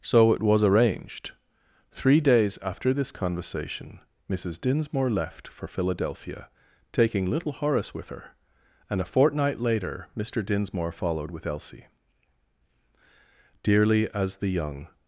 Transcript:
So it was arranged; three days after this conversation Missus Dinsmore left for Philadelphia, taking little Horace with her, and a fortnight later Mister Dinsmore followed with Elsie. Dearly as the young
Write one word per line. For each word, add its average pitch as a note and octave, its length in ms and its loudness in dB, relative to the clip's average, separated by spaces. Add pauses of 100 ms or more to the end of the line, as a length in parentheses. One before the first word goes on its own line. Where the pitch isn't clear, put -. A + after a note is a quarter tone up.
So A2+ 320 6
it - 100 0
was G#2+ 200 4
arranged; G#2 680 2 (580)
three C#3 280 4
days A#2+ 440 4
after F#2+ 280 -2
this C3+ 200 -2
conversation E2+ 880 -6 (280)
Missus F2+ 300 -4
Dinsmore C3+ 540 -2
left E2+ 360 -4
for - 200 -12
Philadelphia, - 840 -4 (420)
taking G2+ 380 2
little D3 220 -2
Horace C#3 420 -2
with - 160 -10
her, - 300 -14 (520)
and G2 120 0
a F2+ 100 -4
fortnight C#3+ 480 2
later A2 560 -2
Mister G#2+ 260 -4
Dinsmore G2 520 -2
followed D#2+ 400 -4
with D#2+ 140 -10
Elsie. D2+ 400 -8 (1800)
Dearly G#2+ 480 4
as G2 240 -2
the G2 140 -2
young D2+ 380 -4 (180)